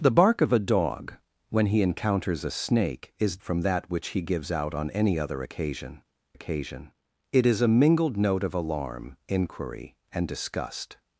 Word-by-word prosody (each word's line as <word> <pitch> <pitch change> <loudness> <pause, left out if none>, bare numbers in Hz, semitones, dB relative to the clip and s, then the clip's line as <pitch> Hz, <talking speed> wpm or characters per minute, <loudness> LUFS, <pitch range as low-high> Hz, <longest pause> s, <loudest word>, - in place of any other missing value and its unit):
The 140 -6 +4
bark 205 +7 +7
of - - +4
a 120 - +7
dog 105 -3 0 0.4
when 110 -1 +3
he 105 0 +3
encounters 90 -2 -1
a - - -2
snake - - -1
is 100 -5 0
from 85 -2 -2
that 90 -1 -1
which 85 - -3
he 95 - -2
gives 85 -2 -3
out 75 -2 -2
on 75 +1 -3
any 100 -5 +1
other 65 -3 -4
occasion 70 0 -7 0.3
occasion; 70 -2 -7 0.4
it 125 -2 +5
is 120 -1 +3
a 115 -2 +5
mingled 155 +1 +5
note 100 -2 +1
of 95 - -2
alarm, 75 -8 -5
inquiry, 95 -2 -4 0.2
and - - -2
disgust. - - -6
90 Hz, 170 wpm, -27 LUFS, 75-110 Hz, 0.4 s, bark